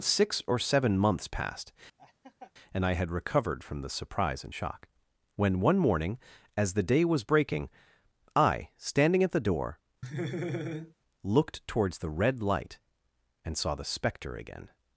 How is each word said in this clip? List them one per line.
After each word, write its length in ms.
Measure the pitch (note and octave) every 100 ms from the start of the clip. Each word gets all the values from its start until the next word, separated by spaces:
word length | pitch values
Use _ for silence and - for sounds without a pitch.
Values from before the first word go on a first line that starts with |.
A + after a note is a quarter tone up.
Six 400 | - - G#3 - -
or 100 | A#2+
seven 400 | - C#3+ B2+ F#2+
months 300 | G#2+ F2+ -
passed, 440 | - G1+ - - _ - _ - _ C4+ _ - - -
and 100 | F#2+
I 100 | F#2
had 160 | F2 F2
recovered 520 | F2 - D3 A2+ C2
from 180 | - D2
the 80 | C#2
surprise 540 | - - - F2 C2
and 120 | -
shock, 360 | - F2 - - _ _ _ _ -
when 240 | G2+ F#2
one 180 | G#2+ G3
morning, 400 | C#3+ E2 E2 A#2+ - - _ -
as 160 | G2+
the 100 | G2
day 220 | F#2+ C3+
was 180 | E3+ D#3
breaking, 480 | G#2+ D3+ D3 D2+ C#2+ _ _ _ _ _ _ C#3+
I, 320 | C#3+ A#1+ - _
standing 460 | - - D3+ F#3
at 100 | F#3
the 80 | E3
door, 380 | G2+ D#2+ B1 - _ _ B2+ D3 D#3+ E3+ - E3+ D#3+ D#3 D#3+ _ _ _
looked 420 | F#2+ A2+ D#3+ - -
towards 300 | A#2+ G2 -
the 120 | E2+
red 320 | D#2 A2+ C3
light, 380 | G2+ F2+ A#1 - _ _ _ _ _ _
and 140 | E2+ E2
saw 180 | - D2
the 80 |
spectre 520 | - - B2 - C#2 A#1
again.' 340 | A1+ G1+ - _ _